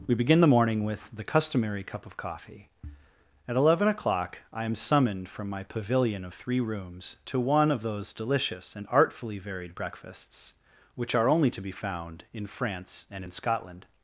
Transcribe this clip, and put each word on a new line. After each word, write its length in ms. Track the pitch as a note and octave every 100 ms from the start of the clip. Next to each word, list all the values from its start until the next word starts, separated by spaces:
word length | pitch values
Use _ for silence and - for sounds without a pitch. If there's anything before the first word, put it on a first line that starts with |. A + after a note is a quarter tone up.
| -
We 80 |
begin 260 | A#2 B2 E3
the 60 | E3
morning 360 | A#2+ A2+ A2
with 260 | G#2+ G#2 -
the 80 | G#2+
customary 600 | G#2 D#3 - C3 G#2+ G2+
cup 240 | F#2+ G#2 G2
of 100 | -
coffee. 500 | F#2+ E2 - G2+ G2+ _ D2+ - _ _ _ _ -
At 80 |
eleven 320 | A#2+ D3+ E3+ G#3
o'clock 520 | G#3 - F2+ F2+ - _
I 140 | A2+
am 80 | A2+
summoned 560 | A2 - D3 B2 F#2+ F#2
from 180 | - G2+
my 140 | G2
"pavilion" 640 | G2 A2 G2 B2+ B2 G2
of 80 | F2+
three 300 | - - B2+
rooms 560 | A2+ G#2+ F#2 F2+ - -
to 140 | - C3
one 300 | B2 D3+ D3+
of 140 | B2+
those 300 | A2 G#2 F#2+
delicious 600 | - A2+ C#3 - F2+ - G#2
and 100 | G#2
artfully 480 | C3 D#3 - A#2 G2+
varied 360 | G2 F#2 F2+
breakfasts 760 | F2 F2+ - F#2 G2+ - - - _ _ _ _
which 200 | - A#2
are 140 | A#2+ A#2
only 220 | D#3+ C#3
to 100 | -
be 100 | G2
found 540 | - G2+ F2 E2+ E2 -
in 120 | A2+
France 640 | G#2 - A#2+ F#2 F#2 - -
and 140 | G2
in 80 | F2+
Scotland. 540 | - A#2+ A2+ G2 F2+ - _